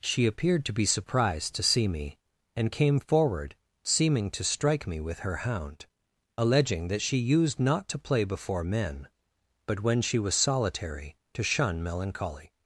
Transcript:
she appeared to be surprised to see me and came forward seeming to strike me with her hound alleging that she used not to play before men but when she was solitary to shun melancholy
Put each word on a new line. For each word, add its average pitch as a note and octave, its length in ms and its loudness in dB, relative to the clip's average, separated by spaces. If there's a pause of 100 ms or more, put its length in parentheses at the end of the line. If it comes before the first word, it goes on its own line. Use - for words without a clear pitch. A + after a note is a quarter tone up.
she - 240 0
appeared D#3 400 0
to A2+ 80 -4
be G#2+ 120 2
surprised G2 680 0
to G#2 80 -4
see A2+ 240 4
me D2 300 -4 (380)
and A2+ 160 0
came C#3+ 280 4
forward A2 560 0 (280)
seeming C3+ 480 2
to - 120 -6
strike D3 420 0
me E2 140 -4
with D#2+ 200 -6
her F#2 180 -4
hound E2 480 -6 (520)
alleging A#2 500 2
that G2+ 140 -2
she - 160 -2
used C#3 420 2
not C#3+ 300 2
to - 100 -6
play B2 240 0
before F#2+ 400 -2
men E2+ 440 -2 (580)
but G2+ 160 -2
when A#2 200 2
she A#2 180 0
was G2+ 160 0
solitary F2 800 -2 (180)
to A2+ 100 -4
shun F#2 380 0
melancholy F2 680 -4 (140)